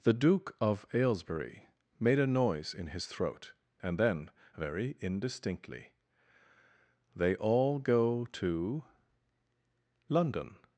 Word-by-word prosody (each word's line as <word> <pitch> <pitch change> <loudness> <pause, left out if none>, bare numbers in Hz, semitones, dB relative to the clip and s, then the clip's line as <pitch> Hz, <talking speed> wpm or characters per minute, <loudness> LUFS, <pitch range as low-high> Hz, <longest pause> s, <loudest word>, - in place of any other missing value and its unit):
The 115 - +7
Duke 165 - +3
of 105 -2 +1
Aylesbury 105 - -1 0.3
made 120 +4 +5
a 140 - +5
noise 125 - +1
in - - -9
his - - -6
throat, - - -5 0.3
and 90 -2 -3
then 95 -10 +2 0.3
very 115 - -4
indistinctly: 95 - -5 1.3
"They 90 +1 +2
all 130 +7 +3
go 120 -2 +3 0.2
to 95 - -2 1.2
London." 165 -3 0
115 Hz, 105 wpm, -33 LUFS, 90-130 Hz, 1.3 s, The